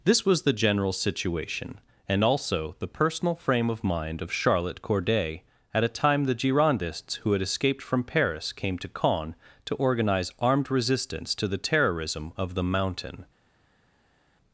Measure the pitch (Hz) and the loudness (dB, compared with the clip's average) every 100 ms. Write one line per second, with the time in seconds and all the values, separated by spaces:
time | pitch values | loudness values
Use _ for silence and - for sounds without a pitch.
0 | 175 233 196 170 - 110 110 101 98 - | 2 2 2 2 2 2 2 4 0 0
1 | 104 - 92 85 - - 82 95 _ _ | -2 0 -2 -2 -4 -8 -8 -12 _ _
2 | - 98 110 139 - 87 78 - 90 - | -2 2 2 2 0 -2 -4 -6 -10 0
3 | 160 - 175 165 - 123 117 113 98 85 | 0 0 -2 -2 0 2 2 0 0 0
4 | 78 80 90 - 127 95 87 - - 101 | -2 -4 -4 0 2 2 0 -6 -2 0
5 | 90 110 80 80 _ _ _ 110 117 - | 2 0 0 -6 _ _ _ 0 0 2
6 | 147 143 139 120 135 135 156 117 85 - | 2 2 0 0 2 4 4 2 -2 -6
7 | - - 107 98 92 - 135 135 - 127 | -10 -4 0 2 0 0 0 -2 -2 -2
8 | 123 160 113 78 - - 98 90 95 - | 0 0 0 -2 -8 -4 -4 -4 -6 -2
9 | 139 90 78 - - - - - 131 120 | 0 0 -2 -10 -20 -20 -6 0 0 2
10 | 107 95 90 - 123 139 135 131 117 131 | 2 2 -2 -2 2 2 2 0 2 -2
11 | - - - - 101 95 - 156 123 85 | -2 -8 -6 -4 -2 -2 0 2 2 0
12 | 78 78 78 - 95 90 90 95 95 90 | -4 -6 -8 -6 -4 0 0 0 0 -4
13 | - - - _ _ _ _ _ _ _ | -10 -12 -18 _ _ _ _ _ _ _
14 | _ _ _ _ _ | _ _ _ _ _